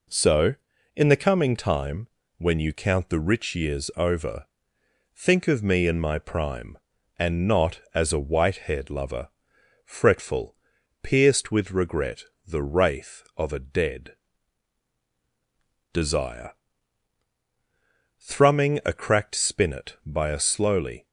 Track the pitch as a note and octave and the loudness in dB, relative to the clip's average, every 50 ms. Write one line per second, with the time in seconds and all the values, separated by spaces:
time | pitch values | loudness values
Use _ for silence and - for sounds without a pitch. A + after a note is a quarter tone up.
0 | _ _ - - - F#2 D#2 D2+ D#2+ G#2 C#3 _ _ _ _ _ _ _ _ - | _ _ -6 2 2 4 4 4 2 2 0 _ _ _ _ _ _ _ _ 2
1 | D3 D3 C#3+ - - G3 G3 F3+ D#3 B2+ A#2+ - - G2+ E2 C#2+ C2+ C#2+ D2 F#2 | 4 4 4 4 4 2 4 4 2 0 0 0 0 0 0 0 0 -4 -6 -8
2 | A#2 _ _ _ _ _ _ _ E2+ E2+ E2 D#2+ D#2 D#2+ - - - G#2 F#2 F#2 | -10 _ _ _ _ _ _ _ 0 0 0 2 0 -2 -4 -2 0 0 0 0
3 | F2 _ F2 D#2+ D#2 F2 A2+ A#2 - - - F2 D#2+ D2 C#2+ C#2+ C#2+ - - - | 0 _ -4 -2 2 0 0 0 0 -8 -6 -4 -4 -2 -4 -4 -6 -8 -4 -2
4 | F2 F2 F2 D#2+ D2 B1+ G#1+ - - _ _ _ _ _ _ _ _ _ _ _ | 0 0 0 -2 -4 -8 -8 -10 -14 _ _ _ _ _ _ _ _ _ _ _
5 | _ _ _ - - - F3+ F#3 - F3+ D3+ A#2 G#2 G2 F#2 F2+ F2 E2+ E2 E2 | _ _ _ -4 2 2 2 2 2 0 0 0 2 2 2 2 2 2 0 0
6 | D#2+ D2+ D2+ D2 _ - - F2 D#2 C#2+ C2 A#1+ A#1+ G#1+ - - _ _ _ _ | -2 -2 -2 -4 _ -6 -4 -4 -4 -4 -6 -8 -12 -16 -20 -20 _ _ _ _
7 | _ _ _ - F2 E2+ E2+ E2+ F2+ G2+ A2 F2+ D#2+ E2 - - _ _ - E2 | _ _ _ -4 -2 -2 0 0 0 2 2 2 2 0 -2 -8 _ _ -2 -2
8 | E2 D#2+ - D2+ C#2 C#2+ D#2+ D#2+ E2+ F#2+ F#2+ - - - D#2 C#2 C2+ - C#2+ C#2 | 0 0 -2 -4 -2 0 0 2 2 2 0 -4 -6 -6 -6 -6 -6 -8 -8 -8
9 | C#2 C2 C2 B1 - - _ _ _ _ _ _ _ _ _ _ _ _ - - | -6 -6 -8 -10 -10 -12 _ _ _ _ _ _ _ _ _ _ _ _ -6 2
10 | - A2+ F#2+ - - - C#2+ B1+ A1+ - _ _ _ _ _ _ _ _ _ _ | 4 4 4 4 -2 -6 -6 -6 -6 -8 _ _ _ _ _ _ _ _ _ _
11 | - - C#3+ C3+ C3+ C#3 C3 - - - G#2+ G#2+ G2 F#2+ F#2+ F#2 F2+ E2+ F2+ D#2+ | -4 0 4 6 6 6 6 4 -4 0 0 0 0 0 0 -2 -2 0 -2 -4
12 | C#2 B1+ A1 - - _ _ _ _ F2+ E2 D2+ C#2+ C#2+ D2+ F2+ F#2 E2+ C#2 C2 | -4 -4 -6 -12 -18 _ _ _ _ -6 -4 -4 -4 0 2 4 4 4 2 -2
13 | - - - - _ _ _ - E2 D2 D2 C2+ C2 C2+ _ F2+ E2 C#2+ B1+ C2 | -12 -18 -20 -20 _ _ _ -6 -6 -4 -4 -8 -10 -4 _ -2 -2 -2 -4 -10
14 | - - - _ _ _ _ _ _ _ _ _ _ _ _ _ _ _ _ _ | -16 -20 -20 _ _ _ _ _ _ _ _ _ _ _ _ _ _ _ _ _
15 | _ _ _ _ _ _ _ _ _ _ _ _ _ _ _ _ _ _ _ E2+ | _ _ _ _ _ _ _ _ _ _ _ _ _ _ _ _ _ _ _ -2
16 | D#2+ D2 E2 D2+ C2 B1+ A#1 A#1 B1 - - _ _ _ _ _ _ _ _ _ | -2 0 -2 -2 -2 -4 -10 -12 -16 -16 -18 _ _ _ _ _ _ _ _ _
17 | _ _ _ _ _ _ _ _ _ _ _ _ _ _ _ _ _ _ _ _ | _ _ _ _ _ _ _ _ _ _ _ _ _ _ _ _ _ _ _ _
18 | _ _ _ _ _ - - - C#3+ C#3+ D3 D3 C#3+ C#3+ D3 C#3+ - F#2 - - | _ _ _ _ _ -14 2 4 6 6 6 4 0 0 0 -2 -2 -4 -6 -6
19 | - - A2 G#2+ - _ - - - - - - G2+ D#2+ C#2 B1+ - - - _ | 0 0 0 0 0 _ -6 -4 -4 -4 0 0 0 0 0 -10 -14 -18 -20 _
20 | _ D#2+ D2 D#2+ D2+ D2+ D2+ C#2+ - - - - G#2 G#2 G2+ F#2 D2+ B1+ A#1 - | _ -6 -4 -2 -2 -2 -2 -2 -2 -4 -2 0 0 0 0 0 -2 -4 -10 -14
21 | _ _ | _ _